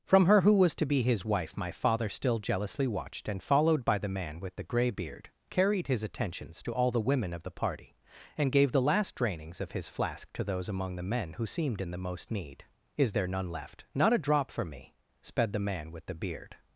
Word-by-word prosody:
From 190 -1 +7
her 205 +2 +8
who 210 +2 +7
was 185 -5 +6
to 155 - +1
be 140 -3 +2
his 115 -6 +1
wife, 95 -5 -1
my 90 -4 -4
father, 115 +4 +1
still 115 +2 0
jealously 105 +6 -1
watched 105 -6 -5
and 100 -3 -3
followed 150 -1 +4
by 105 - +4
the 100 0 -4
man 85 -5 -5
with 95 0 -8
the - - -7
grey 120 0 +1
beard, 110 - -8 0.2
carried 190 0 +2
his 125 -6 0
attentions 100 -4 -5
to - - -5
all 125 0 +2
the 120 -1 +1
women 110 -7 +1
of 85 - -8
the - - -8
party, - - -5 0.4
and 140 -3 +1
gave 140 -2 +5
the 135 - +4
last 175 +9 +2
drainings 85 -8 -3
of - - -5
his - - -2
flask - - -3
to - - -3
those 95 -1 -3
among 95 -2 -3
the 90 - -6
men 100 -4 -3
who 115 -1 -3
seemed 140 - -1
in 90 -3 -4
the 90 - -6
most 90 +2 -5
need. 90 -11 -6 0.3
'Is 135 -8 +3
there 95 -3 0
none 95 -1 -3
left? 80 - -9
not 200 - +5
a 240 - +5
drop 145 -4 +2
for - - -3
me?' 75 -4 -14 0.3
sped 115 -4 0
the 105 - -1
man 95 -6 -3
with 80 0 -12
the - - -6
beard. 80 - -7
110 Hz, 235 wpm, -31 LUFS, 90-140 Hz, 0.4 s, her